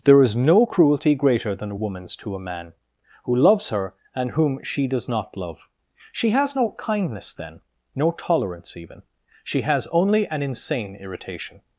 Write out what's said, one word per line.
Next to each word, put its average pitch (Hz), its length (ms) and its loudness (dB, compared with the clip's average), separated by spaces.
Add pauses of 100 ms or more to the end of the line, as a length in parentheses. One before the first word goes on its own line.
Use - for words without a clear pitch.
There 139 200 10
is 110 120 2
no 160 300 6
cruelty 147 480 4
greater 123 420 2
than 101 140 -8
a 98 120 -6
woman's 92 380 -6
to 101 160 -8
a 95 60 -6
man 87 320 -10 (540)
who 123 100 0
loves 180 320 4
her 98 260 -4 (220)
and 127 160 -4
whom 143 320 0
she 139 240 -2
does 123 220 -4
not 110 260 -4
love; 87 320 -8 (460)
she 226 160 0
has 269 260 0
no 240 220 0
kindness 185 560 -4
then, 80 260 -12 (340)
no 156 180 0
tolerance 104 680 -4
even, - 240 -14 (420)
she - 160 -2
has 131 280 -2
only 202 400 0
an 147 140 -6
insane 120 540 -4
irritation. 95 640 -10 (180)